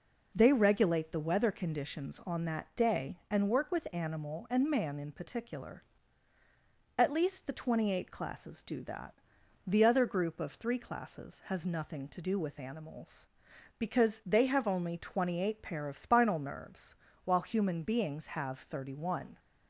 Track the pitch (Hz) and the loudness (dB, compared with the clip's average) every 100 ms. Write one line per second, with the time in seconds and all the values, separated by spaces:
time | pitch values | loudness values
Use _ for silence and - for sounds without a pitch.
0 | _ _ _ - 240 269 202 208 185 165 | _ _ _ 6 6 8 4 6 4 2
1 | 156 160 156 190 220 - 170 151 139 - | 0 -4 0 2 2 0 -4 -4 -6 -8
2 | 139 - - 170 165 160 - - 233 170 | -8 -8 -6 -4 -2 -4 -8 0 2 2
3 | 139 180 _ 208 202 247 302 349 - 175 | -4 -12 _ 0 2 0 0 -4 -2 -4
4 | 160 160 147 160 - 254 285 277 156 143 | -4 -4 -6 -8 -2 0 2 2 0 -4
5 | 147 - 170 240 233 143 80 - _ _ | -8 -10 -8 -8 -8 -10 -10 -14 _ _
6 | _ _ _ _ _ _ _ _ _ - | _ _ _ _ _ _ _ _ _ 2
7 | - 294 359 - - - - 226 214 185 | 4 4 0 0 -8 -4 0 2 2 -2
8 | - - 170 - - 151 - - - - | -4 -6 -6 -6 -14 -14 -10 -8 -6 -10
9 | - _ _ _ _ _ - 208 220 247 | -10 _ _ _ _ _ 0 6 6 6
10 | 247 190 170 - 147 - 226 247 - 143 | 2 0 -2 -2 -8 -6 -4 -4 -6 -10
11 | 131 - - - - 185 170 165 151 147 | -10 -14 -16 -16 -6 -4 -2 -4 -6 -8
12 | 139 - 170 196 151 - 131 156 156 156 | -10 -8 -4 -2 -4 -6 -12 -10 -14 -14
13 | 170 - - _ _ - - _ 226 254 | -16 -18 -20 _ _ -20 -20 _ 0 4
14 | 226 208 180 208 262 277 214 185 170 170 | 4 2 2 4 6 2 2 0 -2 -4
15 | - 202 180 175 196 214 - 160 147 143 | -4 -2 0 0 -2 -4 -8 -6 -6 -8
16 | - 240 233 165 139 - - - - - | 4 6 6 2 -4 -8 -12 -16 -18 -20
17 | _ _ - 180 - 220 196 170 160 233 | _ _ 2 2 2 0 2 0 0 0
18 | 175 147 - - 135 131 - 147 135 135 | 0 -4 -8 -6 -6 -6 -8 -8 -6 -6
19 | 170 156 123 - _ _ | -4 -4 -6 -16 _ _